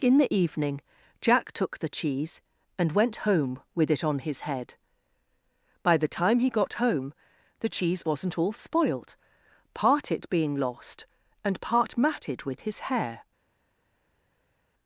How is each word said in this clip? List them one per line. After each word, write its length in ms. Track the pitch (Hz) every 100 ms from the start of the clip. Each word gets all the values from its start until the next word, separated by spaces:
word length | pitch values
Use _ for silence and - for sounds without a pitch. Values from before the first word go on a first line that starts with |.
In 160 | 254 269
the 160 | 294
evening 480 | 208 170 - 147 143 _ _ _ _
Jack 300 | - 156 -
took 260 | - 190 -
the 100 | 156
cheese, 540 | - 156 135 156 - _ _ _
and 180 | - 170
went 340 | 170 233 220 214
home 340 | 185 131 131 _
with 160 | - 156
it' 120 | 151
on 180 | 156 143
his 200 | 156 139
head. 340 | - 131 123 - _ _ _ _ _ _ _ _ _ _
By 140 | - 165
the 100 | 151
time 320 | - 180 240
he 80 | 254
got 260 | 220 -
home 380 | - 240 165 135 - _ _ _ _
the 80 | 226
cheese 380 | - 170 180 160
wasn't 320 | 147 190 170
all 160 | 180
spoilt, 640 | 208 - 330 277 131 - - _ _ _ _ _
part 360 | - 220 294 -
it 200 | - -
being 260 | 175 156 139
lost, 500 | 131 120 - - - _ _ _
and 160 | 202 185
part 380 | - 240 233 -
matted 460 | 285 302 - 123
with 180 | 139 131
his 180 | 214 -
hair. 460 | - 247 123 117 _ _ _ _ _ _ _ _ _ _ _ _ _ _ _ _